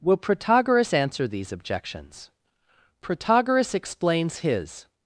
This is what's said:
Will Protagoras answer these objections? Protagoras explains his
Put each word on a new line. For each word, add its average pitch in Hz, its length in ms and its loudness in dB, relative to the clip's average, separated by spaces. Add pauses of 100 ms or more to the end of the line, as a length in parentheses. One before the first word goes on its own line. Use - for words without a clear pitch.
Will 180 160 4
Protagoras 233 760 2
answer 139 320 0
these 98 240 -6
objections? 87 800 -10 (680)
Protagoras 240 760 2
explains 165 640 -2
his 104 480 -4 (180)